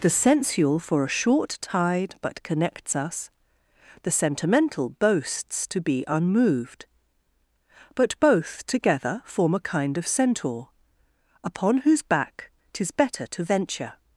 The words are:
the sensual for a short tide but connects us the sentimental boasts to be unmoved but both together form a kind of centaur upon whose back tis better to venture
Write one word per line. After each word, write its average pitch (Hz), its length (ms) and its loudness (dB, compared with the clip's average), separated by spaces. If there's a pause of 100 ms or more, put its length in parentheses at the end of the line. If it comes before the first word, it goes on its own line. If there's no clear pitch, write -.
the 180 80 4
sensual 165 680 2
for 151 240 0
a 135 40 -2
short - 520 0
tide 180 640 -2
but - 200 -8
connects - 540 -4
us 147 340 -6 (760)
the 175 80 -2
sentimental 160 760 0
boasts - 800 -2
to 180 140 -4
be 135 260 0
unmoved 165 760 0 (1080)
but 254 260 0
both 208 440 2
together 135 580 -2
form 170 320 0
a 196 40 -2
kind 143 380 -4
of 170 80 -6
centaur 143 640 -2 (760)
upon 226 360 0
whose 302 240 2
back - 480 -2 (220)
tis - 180 -6
better 254 340 -2
to - 180 -8
venture 175 500 -4 (240)